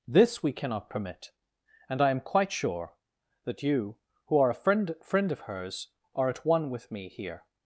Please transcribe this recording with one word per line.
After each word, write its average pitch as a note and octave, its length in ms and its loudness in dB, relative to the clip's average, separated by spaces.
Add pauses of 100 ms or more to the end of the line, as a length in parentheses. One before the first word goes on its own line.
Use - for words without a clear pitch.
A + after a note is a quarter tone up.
This F3+ 340 4
we D3 100 0
cannot A#2+ 380 -6
permit; G2 380 -8 (600)
and C3 140 -2
I C#3 80 6
am C3 120 0
quite G3 300 2
sure F2 460 -4 (460)
that - 180 -6
you, B2+ 380 -2 (260)
who D3+ 140 2
are C3 100 6
a A#2 120 -4
friend G3 420 0
friend G3 280 0
of C3+ 100 -4
hers, F#2+ 500 -10 (240)
are C3 120 0
at B2+ 160 -6
one D#3+ 280 2
with A#2+ 180 -10
me G2+ 180 -10
here. F2 380 -10 (200)